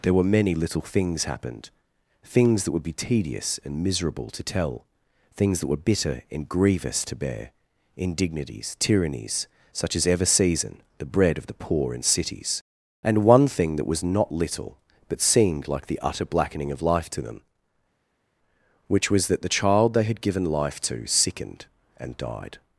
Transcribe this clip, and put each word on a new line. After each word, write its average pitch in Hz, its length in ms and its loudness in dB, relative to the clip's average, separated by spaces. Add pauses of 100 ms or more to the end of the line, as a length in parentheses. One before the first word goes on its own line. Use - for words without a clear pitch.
There 92 100 4
were 95 240 4
many 98 180 2
little 80 260 -2
things 87 440 -2
happened: 62 440 -10 (560)
things 117 380 4
that - 80 -2
would 82 100 -2
be 80 240 -8
tedious 78 580 -2
and 73 200 -6
miserable 87 480 -2
to - 120 -12
tell, 71 420 -4 (500)
things 98 240 2
that 71 100 -4
were 73 200 0
bitter 67 420 0
and 76 180 -8
grievous 90 560 2
to - 100 -8
bear 62 360 -8 (440)
indignities, 80 840 -4
tyrannies, 78 680 0 (260)
such - 220 -4
as 82 120 2
ever 90 180 4
season 85 560 2 (160)
the 71 80 -10
bread 85 320 4
of - 80 -12
the - 80 -12
poor 67 400 -2
in 60 80 -8
cities; - 640 -2 (400)
and 107 220 4
one 127 220 10
thing 80 280 -2
that 73 120 -4
was 80 160 -2
not 92 280 0
little, 80 480 -6 (280)
but - 140 -4
seemed 87 460 2
like 71 180 -6
the - 140 -6
utter 69 260 -4
blackening 76 460 -2
of 67 100 -8
life 82 300 0
to - 100 -6
them, 57 200 -12 (1500)
which - 240 2
was 101 160 4
that - 160 0
the - 140 -2
child 104 360 4
they 113 120 2
had 110 160 -4
given 92 240 -2
life 73 340 -2
to 57 260 -6
sickened - 600 -4 (300)
and 62 200 -12
died. 53 420 -10 (200)